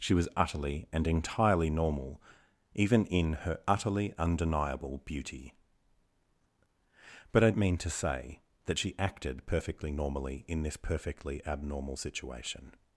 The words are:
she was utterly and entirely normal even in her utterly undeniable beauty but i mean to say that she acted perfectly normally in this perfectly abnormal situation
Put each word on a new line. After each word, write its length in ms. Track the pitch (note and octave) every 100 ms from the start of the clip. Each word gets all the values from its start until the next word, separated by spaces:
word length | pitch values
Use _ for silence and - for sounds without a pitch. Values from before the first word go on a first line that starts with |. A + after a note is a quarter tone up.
she 140 | -
was 120 | F2+ E2+
utterly 520 | - E2+ D#2 C#2+ D2 -
and 140 | E2
entirely 640 | E2 E2 - - A2 F2+ D#2+
normal 500 | D#2 D#2+ C#2+ C2+ C#2 - - _ _ _
even 320 | - G2+ A#2
in 280 | G2 F2+ D#2+
her 260 | D#2+ E2+ - -
utterly 480 | G2+ G#2 G2+ G#2 -
undeniable 800 | E2 E2 E2 D#2 D2 C2 C#2 C#2
beauty 480 | - D2 - C2 C2 _ _ _ _ _ _ _ _ _ _ _ _ _ _ _ - - -
but 120 | A2+
i 80 | A2+ G#2+
mean 220 | G2 F2
to 120 | E2+
say 500 | - E2 C2 B1+ - _ _
that 140 | - E2+
she 200 | G2 -
acted 480 | F#2+ - C#2+ B1+ -
perfectly 460 | E2+ - - D2+
normally 520 | D2 C#2+ C#2 C2+ C2+ -
in 160 | D#2+
this 120 | D2+ -
perfectly 720 | - D#2+ - C#2+ D2 C#2+ D2+
abnormal 500 | D2 D2 C#2+ C2+ C2
situation 760 | D2 - C2 B1 - C2 C2 - _